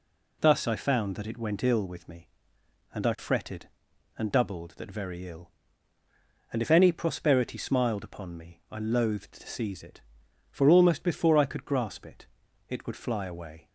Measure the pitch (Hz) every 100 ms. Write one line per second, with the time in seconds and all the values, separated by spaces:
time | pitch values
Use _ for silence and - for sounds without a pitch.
0 | _ _ _ _ 156 147 - 107 - 127
1 | 101 92 101 113 110 101 127 117 95 90
2 | - 87 - _ _ _ _ _ _ 113
3 | 113 110 - 123 - 90 - _ _ _
4 | _ - 107 127 95 90 85 - - 98
5 | 95 90 90 82 92 _ _ _ _ _
6 | _ _ _ _ _ 117 117 165 185 170
7 | 165 - 156 131 120 117 - 131 123 104
8 | 101 - 92 85 82 85 _ 110 107 120
9 | 113 104 - - - - 107 95 82 -
10 | - - _ _ _ - 139 180 175 160
11 | 180 160 165 151 139 139 - 135 - -
12 | - - - _ _ _ _ 123 - 107
13 | - 110 92 85 82 78 _